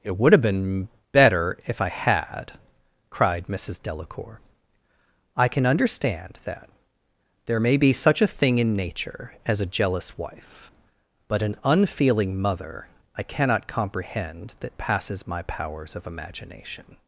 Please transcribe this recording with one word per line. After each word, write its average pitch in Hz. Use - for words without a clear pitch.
"It 95
would 127
have 165
been 95
better 95
if -
I 95
had," -
cried 87
Missus 98
Delacour, 82
"I 127
can 135
understand 127
that -
there 117
may 120
be 139
such 151
a 214
thing 127
in 113
nature -
as 107
a 95
jealous 92
wife, -
but 107
an 104
unfeeling 131
mother 90
I 104
cannot 127
comprehend 95
that -
passes -
my 87
powers 78
of 87
imagination." -